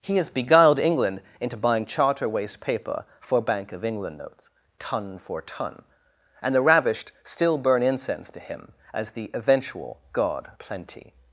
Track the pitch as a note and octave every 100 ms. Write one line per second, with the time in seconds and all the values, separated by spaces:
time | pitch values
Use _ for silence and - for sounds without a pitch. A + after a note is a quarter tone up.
0 | - G3 D#3+ C3+ B2 E3 D#3+ C3+ D#3+ D#3
1 | G#2 F#2+ - - B2 A2 A#2 A2+ A2 -
2 | C#3 C#3 A#2+ A2 G#2 - - A2+ - -
3 | - _ - B2 A2+ G#2 G2 F2+ A2+ G#2+
4 | F#2 D2+ C#2 _ - _ _ _ - A#2+
5 | G2+ F#2 - E2 - - - - _ _
6 | _ _ _ _ - C3 C#3 D#3+ B2+ A2
7 | - _ - - E3+ D#3 C3+ B2+ B2 C3
8 | - E2 E2+ F2 - - - _ - -
9 | A2 - G#2+ B2 A2+ C3+ - - B1+ -
10 | _ - G2 C#2+ - - - G2 F2 -
11 | - _ _